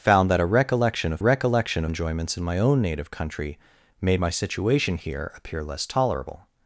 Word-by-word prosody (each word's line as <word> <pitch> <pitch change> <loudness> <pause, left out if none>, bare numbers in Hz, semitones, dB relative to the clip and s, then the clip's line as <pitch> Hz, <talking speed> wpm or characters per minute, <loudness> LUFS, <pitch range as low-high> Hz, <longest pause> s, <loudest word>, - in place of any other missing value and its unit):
Found 95 -3 +6
that 90 - +4
a 85 - +3
recollection 120 -6 +2
of 80 - -8
recollection 120 -6 +2
enjoyments 80 +1 -3
in 90 - -6
my 85 +1 -2
own 130 +5 +4
native 80 -7 -4
country, 75 -2 -7 0.4
made 95 -1 +2
my 85 -1 0
situation 95 +3 0
here 85 - -7
appear 80 -1 -8
less 75 +1 -5
tolerable. 130 -3 -2
90 Hz, 170 wpm, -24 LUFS, 80-115 Hz, 0.4 s, Found